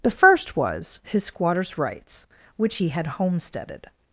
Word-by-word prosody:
The 240 - +3
first 375 - +6
was - - -3
his 210 -2 -2
squatter's 180 0 -2
rights, - - -6 0.3
which 225 +1 +1
he 185 -6 0
had 160 -2 -5
homesteaded. 180 -3 -4
185 Hz, 145 wpm, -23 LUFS, 175-225 Hz, 0.3 s, first